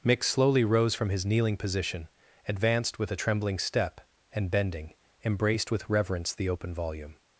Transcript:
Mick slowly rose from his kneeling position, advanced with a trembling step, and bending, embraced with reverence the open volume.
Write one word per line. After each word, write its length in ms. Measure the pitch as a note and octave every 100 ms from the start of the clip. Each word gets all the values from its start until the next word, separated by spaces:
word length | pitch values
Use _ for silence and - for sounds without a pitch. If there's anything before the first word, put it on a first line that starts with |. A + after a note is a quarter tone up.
Mick 200 | A#2 B2
slowly 400 | - - C3+ C3+
rose 320 | A2 A2+ A2+
from 160 | - G#2+
his 160 | G2 G2
kneeling 320 | A2+ A2+ G#2
position, 500 | G2+ F#2+ F2+ F2 D#2+ _ _ _ -
advanced 520 | G2 A2+ A#2 A#2 -
with 120 | G#2+
a 60 | F#2+
trembling 420 | - G#2+ G#2 F#2+
step, 440 | - A#2+ F2 - - _ _
and 180 | G#2+ F#2+
bending, 440 | G2+ G2 E2 D#2 - _ _
embraced 480 | A2+ G2+ G#2+ A2+ -
with 180 | A2 -
reverence 460 | G#2+ G2+ F2+ E2+
the 160 | - F#2+
open 240 | F2 F2+
volume. 420 | E2+ E2 D#2 D2 D2+ _